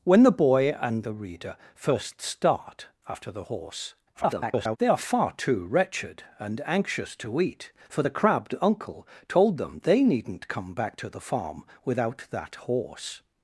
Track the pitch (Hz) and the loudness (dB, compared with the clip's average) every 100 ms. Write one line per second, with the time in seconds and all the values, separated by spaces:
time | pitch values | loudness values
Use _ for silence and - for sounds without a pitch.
0 | - 196 254 185 143 131 139 - 123 113 | 8 8 8 8 4 6 4 0 -2 -2
1 | 110 107 101 87 95 - - - - 117 | -4 -8 -10 -10 -12 -14 -20 -4 0 0
2 | - - - - 175 123 - - - _ | -2 -12 -12 0 2 2 -4 -20 -20 _
3 | - - - 101 90 107 82 - - _ | -14 -12 -10 -12 -8 -10 -10 -12 -14 _
4 | _ - 180 98 113 117 110 113 240 180 | _ -4 -2 -2 -2 -2 -2 0 2 2
5 | - 247 135 - - 110 87 151 185 - | 0 0 0 -2 -2 -2 0 0 0 -4
6 | - 92 - _ 104 110 - 185 190 - | -10 -14 -20 _ -8 -8 -2 -2 -2 -6
7 | 98 - 110 127 180 - - _ - - | -8 -10 -6 -2 -2 -4 -20 _ -6 -2
8 | 139 - 214 143 104 - 190 208 - 80 | -2 2 2 2 -2 0 0 0 -6 -14
9 | - - - 170 214 147 82 78 - 226 | -20 -20 0 4 4 2 -6 -4 2 4
10 | 262 127 - 90 - - 90 87 104 - | 4 2 -2 -12 -8 -8 -8 -6 -6 -6
11 | 110 98 - 131 80 78 - - - 123 | -12 -12 -4 -4 -4 -10 -18 -10 -4 -2
12 | 113 - - 107 - - - 123 78 71 | -2 -4 -10 -10 -10 -14 -4 -4 -4 -12
13 | - - _ _ | -14 -16 _ _